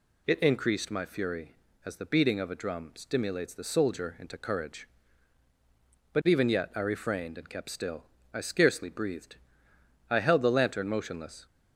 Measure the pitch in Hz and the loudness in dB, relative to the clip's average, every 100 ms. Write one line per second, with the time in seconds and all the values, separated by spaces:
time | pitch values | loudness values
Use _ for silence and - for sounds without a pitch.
0 | _ _ - - 151 127 117 104 - 101 | _ _ -2 4 4 4 2 0 -2 -6
1 | 87 - 92 85 78 _ _ _ 101 - | -6 -4 -4 -4 -10 _ _ _ -14 -10
2 | 95 156 139 101 90 90 101 85 80 - | 0 4 4 2 -4 -4 -6 -6 -10 -16
3 | - 131 101 90 85 - - 165 139 98 | -2 0 0 -2 -6 -8 -2 2 2 2
4 | 87 - 87 - - 95 76 - - _ | -8 -8 -14 -10 -4 -4 -4 -12 -18 _
5 | _ _ _ _ _ _ _ _ _ _ | _ _ _ _ _ _ _ _ _ _
6 | _ 147 175 156 120 104 92 110 101 104 | _ 0 4 4 4 2 0 -4 -2 -2
7 | - 98 85 80 85 92 - - 92 80 | -2 -4 -4 -10 -10 -12 -10 -6 -6 -6
8 | - _ _ 113 - - 156 - 90 - | -14 _ _ -10 -6 4 4 4 -8 -6
9 | 104 82 - - _ _ _ _ _ _ | -4 -6 -12 -20 _ _ _ _ _ _
10 | _ 117 117 165 120 127 123 104 98 107 | _ 2 4 4 6 4 2 0 -2 -4
11 | - 85 76 - - _ _ | -4 -10 -12 -14 -20 _ _